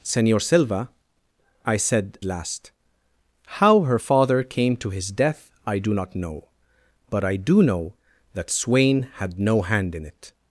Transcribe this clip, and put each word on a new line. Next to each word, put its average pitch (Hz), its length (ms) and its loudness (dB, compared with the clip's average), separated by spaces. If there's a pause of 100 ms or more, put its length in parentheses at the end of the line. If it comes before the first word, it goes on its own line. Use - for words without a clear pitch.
"Señor 110 380 0
Silva," 123 480 0 (760)
I 110 120 2
said, 101 480 -2
last, - 480 -8 (720)
"how 214 380 4
her 127 160 0
father 131 480 2
came 123 340 0
to 104 120 -6
his 95 220 -8
death 139 380 -2 (160)
I 101 140 -2
do 107 140 -2
not 92 220 -4
know; 82 320 -8 (640)
but 101 140 -2
I 98 120 0
do 156 260 4
know 90 320 0 (400)
that 90 160 -8
Swain 135 680 0
had 92 240 -8
no 107 220 2
hand 92 340 -2
in 78 100 -10
it." - 280 -20 (160)